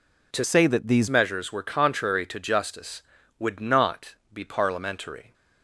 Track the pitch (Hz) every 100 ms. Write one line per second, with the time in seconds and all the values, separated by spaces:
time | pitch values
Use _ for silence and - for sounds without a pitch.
0 | _ _ _ - 123 170 165 120 110 120
1 | 113 131 98 95 90 104 - 147 147 -
2 | 107 95 90 107 92 107 - - - -
3 | _ _ _ _ 110 98 110 135 104 -
4 | - - _ 107 95 - 98 90 98 95
5 | - 69 - _ _ _